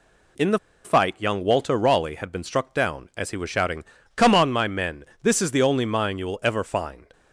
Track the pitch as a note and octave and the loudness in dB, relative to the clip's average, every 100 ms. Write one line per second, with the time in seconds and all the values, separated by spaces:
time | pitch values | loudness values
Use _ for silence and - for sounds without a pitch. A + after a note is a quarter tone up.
0 | _ _ _ - E3+ G#3+ _ _ - C#3+ | _ _ _ -2 0 0 _ _ 0 2
1 | F#2+ - G#2 G2+ F#2 B2+ C3 B2 A#2+ A#2 | 2 0 -2 0 2 0 2 0 4 2
2 | D#2+ D2+ G2 F2+ E2+ C3+ - - A2+ C#2+ | 0 -8 -8 -8 -4 -6 -4 -2 -2 -4
3 | B1 - G2+ G2 E2+ - F2+ D#2+ - _ | -14 -10 -8 -6 -4 -2 -2 -4 -12 _
4 | _ - A#3 F#3+ D3 A#2+ G#2+ F#2+ F2+ D2 | _ 2 4 6 4 0 -2 -2 -6 -8
5 | - _ - A3 E3+ C3 C3 C#3 A#2 A2 | -18 _ 0 0 0 2 2 2 0 0
6 | G#2 F#2+ F#2 G2+ A#2+ A2 F#2+ G#2 D#2+ B1+ | 0 -2 -6 -2 -2 -2 -2 -4 -6 -12
7 | - _ _ | -20 _ _